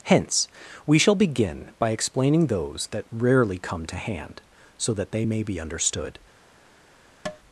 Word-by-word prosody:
Hence, - - +4 0.4
we 155 0 +6
shall 205 +7 +6
begin 115 - 0
by 115 -1 +1
explaining 140 +8 +2
those - - -4
that - - -7
rarely 120 -5 +2
come 85 -3 -7
to 90 - -9
hand, - - -9 0.4
so 120 - 0
that 100 -4 -6
they 110 0 -2
may 110 -1 -1
be 100 -6 -6
understood. 80 -2 -2
110 Hz, 145 wpm, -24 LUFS, 95-130 Hz, 0.4 s, we